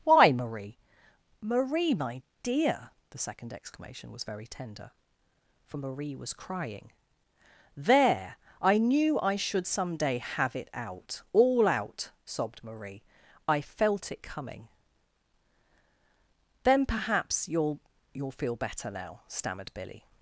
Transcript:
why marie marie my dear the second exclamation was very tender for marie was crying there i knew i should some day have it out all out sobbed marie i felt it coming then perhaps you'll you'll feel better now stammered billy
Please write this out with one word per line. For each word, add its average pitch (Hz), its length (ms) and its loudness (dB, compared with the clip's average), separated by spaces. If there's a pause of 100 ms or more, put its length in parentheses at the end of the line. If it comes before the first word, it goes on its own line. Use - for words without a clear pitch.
why 302 280 10
marie 113 460 -4 (640)
marie 269 520 2
my 131 300 -4 (180)
dear 254 480 0 (220)
the - 80 -16
second 117 340 -8
exclamation - 580 -16
was 113 120 -12
very 107 240 -10
tender 107 460 -14 (760)
for - 100 -10
marie 139 400 -6
was 127 160 -10
crying 151 640 -8 (840)
there 156 600 4 (240)
i 196 160 6
knew 285 420 4
i 196 160 0
should 196 320 -2
some 180 300 -2
day 135 240 0
have 127 340 -2
it 131 180 -8
out 98 600 -10
all 240 340 6
out 117 460 -2 (120)
sobbed - 380 -6
marie 107 400 -12 (460)
i 151 120 2
felt 208 520 0
it - 100 -10
coming 113 460 -12 (1900)
then 269 240 6
perhaps 214 640 -2
you'll 151 320 0 (340)
you'll 135 160 -6
feel 127 240 -4
better 113 380 -6
now 92 340 -12
stammered 95 480 -8
billy 101 300 -12 (180)